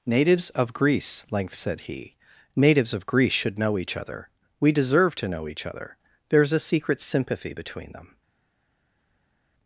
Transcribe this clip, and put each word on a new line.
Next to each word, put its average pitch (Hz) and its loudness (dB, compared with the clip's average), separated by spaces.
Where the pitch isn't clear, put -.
"Natives 156 2
of 123 -2
Greece," - 0
length 98 -2
said 85 -4
he, - -12
"natives 139 4
of 101 -6
Greece 123 2
should 104 -4
know 107 0
each 87 -6
other; - -10
we 147 4
deserve 147 2
to - -4
know 80 -4
each 76 -10
other; - -12
there 151 6
is 147 2
a 160 0
secret 151 0
sympathy 123 -2
between - -12
them. - -20